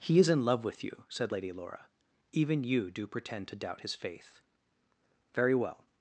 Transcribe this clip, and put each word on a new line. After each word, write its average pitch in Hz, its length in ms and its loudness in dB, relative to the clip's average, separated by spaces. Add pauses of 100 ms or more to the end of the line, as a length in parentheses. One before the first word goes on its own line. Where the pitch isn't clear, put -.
"He 165 140 6
is 175 120 8
in 151 140 4
love 117 200 2
with - 200 -4
you," - 260 -10
said 113 220 -4
Lady 95 220 -4
Laura. 87 360 -12 (440)
"Even 151 320 0
you 120 260 0
do 104 160 -6
pretend 101 440 -8
to 104 80 -12
doubt 95 240 -8
his - 160 -8
faith." - 460 -12 (920)
"Very 127 220 4
well. 113 300 -2 (160)